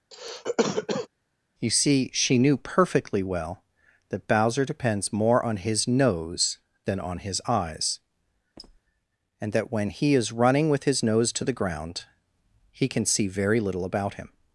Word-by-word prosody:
You - - -2
see, 135 -4 +4
she 135 - +4
knew 135 +3 +5
perfectly 140 - +1
well 90 -4 -6 0.5
that - - -8
Bowser 115 +5 +2
depends 115 - -2
more 115 +4 +3
on 115 -2 -2
his 105 +3 0
nose 115 -10 +1 0.3
than 95 - -2
on 90 -2 -7
his 95 0 -4
eyes, 95 -10 -1 1.4
and 105 0 -7
that 110 -2 -1
when 105 -3 -2
he 145 +6 +1
is 115 -4 +2
running 130 +7 +3
with 140 0 +1
his 135 -4 +2
nose 115 0 +2
to - - -3
the 135 - -1
ground, 85 -7 -6 0.7
he 135 - -1
can 115 -3 -2
see 110 0 +3
very 100 +4 +1
little 95 -4 -3
about 100 +2 -3
him. - - -15
110 Hz, 150 wpm, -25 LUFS, 100-130 Hz, 1.4 s, knew